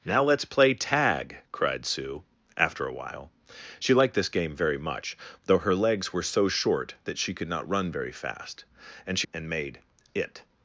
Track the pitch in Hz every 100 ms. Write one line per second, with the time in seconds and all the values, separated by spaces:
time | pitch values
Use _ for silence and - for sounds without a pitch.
0 | - 113 143 143 - - 135 123 - 147
1 | 131 73 - - _ - 71 65 - -
2 | 67 73 _ _ _ - 80 - 65 65
3 | 65 - 71 _ _ - - - - 127
4 | 135 104 92 92 82 73 80 69 76 60
5 | - - - - - 95 104 92 113 107
6 | - 90 82 107 98 - 113 76 - -
7 | - 78 - 92 82 85 62 98 90 73
8 | 64 - 65 - - - - _ - -
9 | - 95 - 82 80 80 69 62 _ _
10 | _ 98 78 - - _